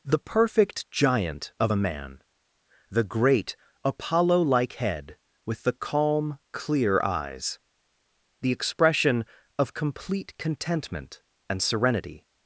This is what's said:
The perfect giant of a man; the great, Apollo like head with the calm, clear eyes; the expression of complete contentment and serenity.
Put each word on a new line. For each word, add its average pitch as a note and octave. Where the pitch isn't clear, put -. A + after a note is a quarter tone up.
The D3
perfect -
giant G2+
of G#2+
a G#2+
man; C#2+
the A2+
great, A2+
Apollo F3
like B2
head D#2+
with A2+
the B2
calm, D3+
clear A#2
eyes; C#2+
the C3
expression C3
of -
complete F3+
contentment D3
and F#2+
serenity. G#2